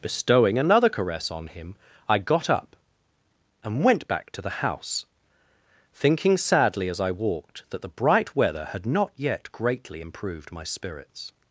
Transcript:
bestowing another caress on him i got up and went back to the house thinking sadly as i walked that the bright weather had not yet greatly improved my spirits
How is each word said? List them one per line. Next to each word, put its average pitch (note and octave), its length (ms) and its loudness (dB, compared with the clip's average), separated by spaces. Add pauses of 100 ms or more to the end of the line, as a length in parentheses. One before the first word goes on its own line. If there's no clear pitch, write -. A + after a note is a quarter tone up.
bestowing A#2+ 560 4
another G3 320 4
caress F2 400 -4
on E2 180 -8
him E2+ 280 -12 (340)
i G#2+ 80 6
got D3+ 320 0
up - 260 -2 (880)
and A2+ 200 -2
went A#3+ 240 4
back - 240 -4
to - 100 -10
the F#2 200 -6
house - 440 -4 (880)
thinking E3 420 4
sadly A#2 540 2
as F2+ 100 -6
i F#2+ 120 0
walked F#2 580 -6
that - 140 -8
the F2+ 140 -12
bright D#3+ 420 2
weather D#2 340 0
had F#2+ 160 -6
not F3+ 300 0
yet C3 340 -6
greatly A2+ 500 -4
improved E2 540 -10
my E2 120 -12
spirits - 680 -12 (180)